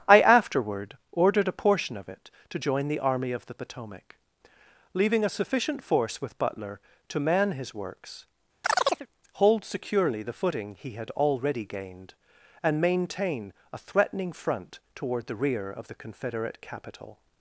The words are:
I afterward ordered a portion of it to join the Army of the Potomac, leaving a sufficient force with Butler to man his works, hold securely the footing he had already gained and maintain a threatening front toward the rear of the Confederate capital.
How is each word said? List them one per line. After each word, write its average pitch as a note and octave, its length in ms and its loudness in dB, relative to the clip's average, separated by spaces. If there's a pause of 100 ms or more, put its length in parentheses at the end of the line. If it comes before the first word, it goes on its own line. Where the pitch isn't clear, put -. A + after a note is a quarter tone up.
I G#3 120 12
afterward G#2+ 760 4 (140)
ordered F#3+ 360 2
a F#3 100 -4
portion G3 380 2
of G2 140 -10
it - 220 -16 (180)
to - 100 -6
join C#3 300 -2
the D3+ 140 -4
Army C3 320 0
of A#2+ 140 -8
the B2 80 -14
Potomac, A2 600 -14 (760)
leaving G#3 320 2
a G3+ 40 0
sufficient - 540 -2
force B2 380 2
with - 180 -10
Butler G#2 400 -4 (300)
to E3 100 -4
man F3 340 2
his C3 220 -8
works, - 500 -10 (1080)
hold G#3 300 4
securely E3 580 -2
the A2+ 100 -6
footing A2 420 -4
he B2 180 -12
had A2+ 180 -8
already C#3 540 0
gained F#2 500 -10 (480)
and D#3 180 2
maintain F3 720 -2 (180)
a B2+ 80 -12
threatening F#3+ 540 -2
front - 460 -4 (160)
toward B2 320 -4
the A#2+ 80 -8
rear G#2+ 360 -2
of A2+ 180 -12
the A2 60 -12
Confederate A2+ 680 -8
capital. - 560 -14 (220)